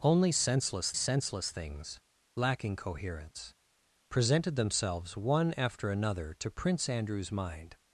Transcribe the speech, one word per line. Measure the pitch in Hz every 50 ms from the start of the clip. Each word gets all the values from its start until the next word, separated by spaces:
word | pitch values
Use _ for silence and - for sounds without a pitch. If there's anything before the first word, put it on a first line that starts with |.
| -
Only | 147 165 175 185 180
senseless | 156 - - 123 123 135 - - - 92 - -
senseless | - - - - 131 139 - - - 95 - -
things, | - 92 82 76 71 73 73 - - - _ _ _ _ _ _ _
lacking | 120 123 131 131 - - 107 98
coherence, | - - 98 87 76 98 92 85 78 78 78 _ - - - _ _ _ _ _ _ _ _ _ _ _ _
presented | - 131 120 113 143 165 165 185 147
themselves | 127 110 104 - - - 95 87 87 87 - -
one | 107 101 120 143 156 165 165 -
after | - 131 120 - - - 104
another | 98 101 107 107 101 87 80 78 - _
to | - 85
Prince | - - - 180 185 165 - -
Andrew's | 123 117 110 104 104 101 92 87
mind. | 104 98 95 87 80 80 80 82 - _ _ _